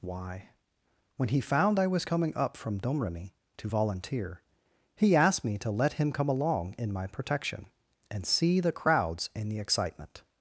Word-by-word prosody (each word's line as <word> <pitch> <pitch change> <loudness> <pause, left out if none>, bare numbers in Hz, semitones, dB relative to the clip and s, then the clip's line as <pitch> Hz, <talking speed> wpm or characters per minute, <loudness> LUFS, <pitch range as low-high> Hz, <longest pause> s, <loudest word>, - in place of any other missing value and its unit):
Why, 90 +1 -9 0.7
when 130 -3 0
he 140 - +3
found 195 +10 +3
I 190 - +4
was 180 -1 0
coming 170 -2 -1
up - - -1
from 105 -3 -5
Domremy 100 - -4 0.2
to 110 - -8
volunteer, 105 -2 -3 0.5
he 210 -5 +5
asked 185 +5 +5
me 105 -4 -2
to 110 - -4
let 130 +9 +1
him 150 -1 0
come 145 +1 -1
along 135 - 0
in 110 -4 -4
my 95 0 -5
protection, 100 - -4 0.4
and 100 -4 -7
see 175 - +4
the 170 -2 +2
crowds 85 - +1
and 110 0 -5
the 110 - -5
excitement. 105 - -2
115 Hz, 175 wpm, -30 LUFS, 95-155 Hz, 0.7 s, he